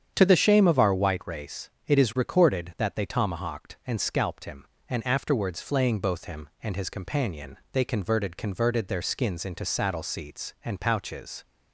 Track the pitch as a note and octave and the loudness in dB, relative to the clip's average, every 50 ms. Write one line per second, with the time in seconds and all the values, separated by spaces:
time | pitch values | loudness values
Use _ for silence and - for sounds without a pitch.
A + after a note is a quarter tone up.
0 | _ _ _ - G3 F3 F#3 - - G#3+ G#3 G#3 G3+ F3+ D3+ C3 A2+ G2+ F#2+ F#2 | _ _ _ 4 6 6 6 6 6 6 8 8 8 6 6 6 4 4 4 2
1 | G2 G2 F#2+ F2+ - - E2+ D2+ D2 - - - - _ _ _ _ - D3 C3+ | 2 0 0 0 -4 -8 -8 -8 -8 -10 -14 -16 -16 _ _ _ _ 2 4 4
2 | C3+ G#2+ - C3 A#2 - - F3+ F3+ C#3+ G2 F2 E2 F2 - - A#2 G2+ _ A2 | 4 4 2 -2 -4 2 4 6 6 6 4 0 -4 -8 -4 -2 -2 -2 _ -4
3 | G#2 - - C3 A2 F#2+ F2 D#2+ F2+ E2 D2+ D2 _ - - _ _ - A#2+ G#2 | -4 -2 0 0 0 0 -2 -4 -6 -8 -8 -8 _ -18 -20 _ _ -6 -4 -4
4 | - - - C#3 A2+ F2 - - - F2 D2+ C#2+ - _ _ _ _ _ C3 A#2 | -4 -2 -2 -2 -2 -2 -4 -8 -12 -14 -14 -14 -18 _ _ _ _ _ -6 -4
5 | - B2+ B2+ C#3 - - - A2+ G2 F#2 E2+ - - - C#3+ C3+ C3 B2 A2+ G2+ | -2 -2 -2 -2 0 0 0 0 0 -4 -4 -8 -6 -2 0 0 2 2 0 0
6 | F#2+ G2 F2+ - - - D#2 D2+ D2 - _ _ - A2 F#2+ G2 F#2+ - - G#2 | 0 -2 -2 -2 -6 -10 -10 -10 -12 -14 _ _ -6 -6 -4 -4 -6 -6 -8 -8
7 | F#2 - - D3 C3 G#2 E2 D2 C#2+ C#2+ C2 - _ _ - C3 B2+ - - G#2+ | -8 -4 -2 -2 -2 -2 -4 -8 -10 -12 -14 -18 _ _ -2 -2 -2 0 -2 -2
8 | F2 - A2 A2 G2+ F#2 F2 - - G#2 F#2+ - A#2 A#2+ A#2 A#2 G2+ - G#2 F2 | 0 0 0 0 0 -4 -6 -6 -6 -6 -2 0 0 0 0 0 -2 -2 -4 -4
9 | E2+ - - - B2+ G#2+ F2+ E2 - G2 E2+ - G2 - - - A2 G2 F2+ E2 | -4 -4 -4 -2 -2 -2 -2 -4 -6 -8 -6 -6 -6 -4 -2 -2 -2 -2 -2 -4
10 | D#2+ - - - D2+ D2 - - - - - _ _ A#2 G#2 - - A#2 A2+ G2+ | -6 -6 -8 -8 -8 -10 -12 -12 -14 -14 -14 _ _ -6 -6 -2 0 0 -2 0
11 | - - - C#2 - - - - - _ _ _ _ _ | -2 -8 -12 -10 -12 -14 -16 -16 -18 _ _ _ _ _